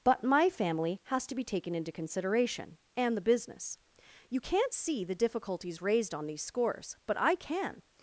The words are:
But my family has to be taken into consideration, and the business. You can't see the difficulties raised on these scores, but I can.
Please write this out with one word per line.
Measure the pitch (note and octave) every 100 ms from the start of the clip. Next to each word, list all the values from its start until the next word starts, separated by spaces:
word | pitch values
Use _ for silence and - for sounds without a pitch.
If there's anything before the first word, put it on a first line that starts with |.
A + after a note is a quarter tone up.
But | B3 B3+
my | B3+ C#4+ F4+
family | - F3+ D#3+ E3 F#3+
has | - C4 -
to |
be | B3
taken | A#3+ F#3 E3+
into | E3+ D#3+
consideration, | D#3 D#3+ F#3+ F#3 A3+ A#3+ - - - _ -
and | B3
the | A3
business. | F#3 A#3+ - - - - _ _ - - -
You | B3+
can't | - F#4 B4+
see | - - C4+
the | F3
difficulties | F3+ A3+ A3+ - F3+ F3 E3
raised | F#3 A3+ G#3
on | D3+ D3+
these | D3+
scores, | - B3 A#3 - - - -
but | G#3+
I | B3+
can. | F4+ - F4 F#4 - _ _